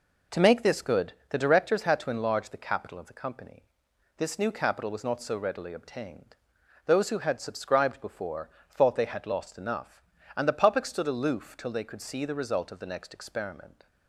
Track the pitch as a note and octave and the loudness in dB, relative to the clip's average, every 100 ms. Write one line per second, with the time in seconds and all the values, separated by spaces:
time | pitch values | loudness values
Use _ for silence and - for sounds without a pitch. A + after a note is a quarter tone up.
0 | _ _ _ D#3+ F#3+ A#3 G#3+ D3+ - G#2+ | _ _ _ 6 6 8 4 0 2 2
1 | E2+ - _ C#3 C#3 E3 F#3 G#3 E3+ D3+ | 0 -10 _ -2 4 4 4 -2 2 0
2 | - A#2 A2 G#2+ - - - G2 - F2+ | 0 -4 0 -2 -4 -16 -4 -4 -4 -16
3 | E2 - C3 A#2+ F2 - _ _ _ _ | -16 -12 -10 -10 -18 -20 _ _ _ _
4 | _ _ D#3+ - G#3+ G#3+ B2+ - A2 G#2 | _ _ -6 -2 -4 2 0 0 -4 -4
5 | B2 A#2+ - A2 G2 F#2 F2 E2 - B2+ | -4 -4 -4 -2 -2 -4 -10 -12 -12 -12
6 | G2+ D2+ - _ _ _ _ _ - F3+ | -12 -14 -20 _ _ _ _ _ 2 4
7 | G#3 G#3+ D#3 B2 - - - C3+ C#3 B2 | 4 -2 -2 -4 -8 -12 2 4 4 -2
8 | G#2 - F2 D#2 D#2 _ _ - C3 B2 | -14 -10 -8 -8 -10 _ _ 4 4 6
9 | A2+ G#2 - F#2+ - - G2+ G#2 - _ | -2 -4 -4 -4 -4 -10 -6 -6 -8 _
10 | _ _ - - D3 C#3+ G#3 B3+ - - | _ _ -10 0 0 4 4 4 -4 -4
11 | D3+ B2 D3 A2+ - - B2+ A2+ G#2+ A2+ | -2 0 -2 -2 -6 -10 -6 -6 -8 -12
12 | - C3 C#3+ C#3+ B2 G2 F2 F#2 F#2 F2+ | -10 -6 -6 -6 -2 -2 -2 -10 -10 -10
13 | - - - A2 G2+ D#2 - _ _ _ | -12 -18 -10 -8 -8 -12 -20 _ _ _